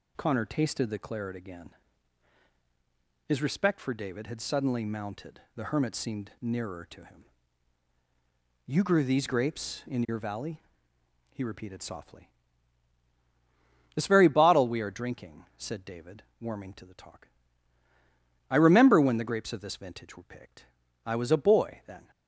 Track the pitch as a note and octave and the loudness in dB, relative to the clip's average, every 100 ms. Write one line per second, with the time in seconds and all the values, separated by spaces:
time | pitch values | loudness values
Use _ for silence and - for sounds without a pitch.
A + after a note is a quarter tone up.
0 | _ - D#3+ B2+ A2 - D#3 - A#2 G#2 | _ -6 0 0 -2 -2 -2 -2 -4 -4
1 | - A2 G2 F#2 F#2 F2 A#2 _ _ _ | -8 -10 -8 -12 -16 -16 -18 _ _ _
2 | _ _ _ _ _ _ _ _ _ _ | _ _ _ _ _ _ _ _ _ _
3 | _ _ _ C#3 C#3+ - G3 - - A2 | _ _ _ -4 -4 -2 -2 -2 -8 -8
4 | G2+ F#2 A2 A2+ - C#3+ C3+ A#2+ G#2+ G#2+ | -8 -10 -12 -10 -4 -2 -2 -2 -4 -6
5 | G#2 F#2 D#2 - _ - A2 D3+ A#2+ - | -8 -12 -18 -20 _ -12 -4 -2 -2 -4
6 | A#2+ G#2+ G2+ _ A#2 A#2+ A2 F2 E2 - | -8 -8 -10 _ -6 -4 -6 -10 -14 -18
7 | - D#2+ _ _ _ _ _ _ _ _ | -20 -20 _ _ _ _ _ _ _ _
8 | _ _ _ _ _ _ - D3 F#3+ E3 | _ _ _ _ _ _ 0 0 4 2
9 | C3 C3 C3 A#2+ C#3 - - - - B2+ | 4 0 2 0 0 -4 -12 -12 -6 -4
10 | A2+ A2+ G#2+ G#2 D3+ D#3 _ _ _ _ | -2 -4 -6 -8 -10 -12 _ _ _ _
11 | _ _ _ - A#2+ G2+ G#2+ F#2 - F2 | _ _ _ -8 -8 -6 -12 -12 -12 -14
12 | - - E2 _ _ _ _ _ _ _ | -14 -20 _ _ _ _ _ _ _ _
13 | _ _ _ _ _ _ _ _ _ - | _ _ _ _ _ _ _ _ _ -8
14 | - G3 F3 C#3 D#3+ E3+ B2 A#2 G#2 G2+ | 4 6 8 8 6 6 4 0 -4 -6
15 | B2 A#2+ F2 D2+ - _ - G#2+ F#2+ F2 | -8 -8 -12 -20 -20 _ -10 -10 -10 -16
16 | E2+ F#2+ _ _ A#2 G#2+ F#2 F#2+ F#2 F#2 | -16 -20 _ _ -10 -8 -10 -16 -20 -20
17 | - - _ _ _ _ _ _ _ _ | -20 -20 _ _ _ _ _ _ _ _
18 | _ _ _ _ _ C3 D#3+ F#3+ C4 F#3+ | _ _ _ _ _ 6 8 10 8 8
19 | C#3 A2+ A2+ A2+ - G#2+ G2 - F#2+ - | 4 2 -2 -6 -6 -10 -10 -12 -14 -16
20 | - - - - - - _ _ _ _ | -18 -20 -20 -20 -20 -20 _ _ _ _
21 | A#2 A#2 A#2+ D3+ G3 G#3 F#2 - - F2+ | -6 -4 2 2 6 4 2 -10 -18 -20
22 | _ _ | _ _